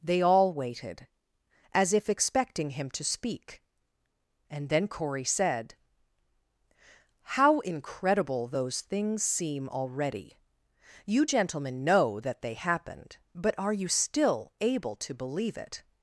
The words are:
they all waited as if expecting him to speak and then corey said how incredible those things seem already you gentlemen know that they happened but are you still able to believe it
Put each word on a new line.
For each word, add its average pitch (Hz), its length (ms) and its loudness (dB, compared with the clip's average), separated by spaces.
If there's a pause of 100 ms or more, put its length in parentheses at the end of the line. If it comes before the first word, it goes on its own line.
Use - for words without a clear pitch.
they 175 180 2
all 185 300 6
waited 123 560 -8 (640)
as 190 200 4
if 214 160 2
expecting 202 640 -2
him 135 200 -6
to - 120 -8
speak - 580 -6 (880)
and 143 180 -6
then 156 200 4
corey 139 360 -4
said 127 520 0 (1600)
how 285 220 8
incredible 156 880 0
those 127 340 -2
things 208 400 -2
seem 143 480 -2
already 131 680 -4 (680)
you 269 220 2
gentlemen 143 580 -2
know 139 380 4
that 127 200 -6
they 117 120 -6
happened - 640 -6 (180)
but 175 220 -2
are 208 160 -2
you 190 160 -4
still 185 720 0
able 208 340 -2
to - 180 -10
believe 143 440 -6
it - 260 -14 (200)